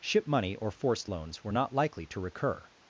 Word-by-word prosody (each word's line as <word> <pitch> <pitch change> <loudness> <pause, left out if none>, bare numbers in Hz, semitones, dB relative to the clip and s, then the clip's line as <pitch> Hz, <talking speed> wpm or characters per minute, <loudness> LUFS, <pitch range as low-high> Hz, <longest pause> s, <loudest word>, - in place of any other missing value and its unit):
Ship 215 - +4
money 125 -10 +2
or 110 0 -3
forced 115 -4 0
loans 80 -3 -7
were 105 - -5
not 130 +5 +2
likely 140 - +2
to 100 - -6
recur. 90 -1 -2
105 Hz, 205 wpm, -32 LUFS, 90-135 Hz, -, Ship